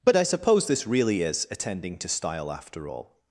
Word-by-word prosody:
But 250 -5 +7
I 180 - +5
suppose 180 +4 +3
this 135 -5 0
really 115 -5 +2
is 80 -2 -1
attending 90 -2 -6
to - - -8
style 75 -2 -3
after 75 - -12
all. - - -12
110 Hz, 200 wpm, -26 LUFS, -, -, But